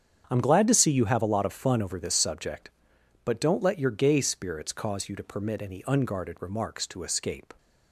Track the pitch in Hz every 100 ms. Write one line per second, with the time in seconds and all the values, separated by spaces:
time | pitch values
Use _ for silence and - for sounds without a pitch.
0 | _ _ _ 127 123 170 214 240 - 135
1 | 104 117 107 104 98 - 131 123 98 90
2 | 87 - 92 78 - 73 - _ _ _
3 | _ _ - 117 151 208 185 175 131 104
4 | 139 151 - - 92 78 - - 110 101
5 | - 98 - 104 104 104 101 92 127 139
6 | 123 98 85 80 87 107 87 - - -
7 | 82 - 101 76 _ - _ _ _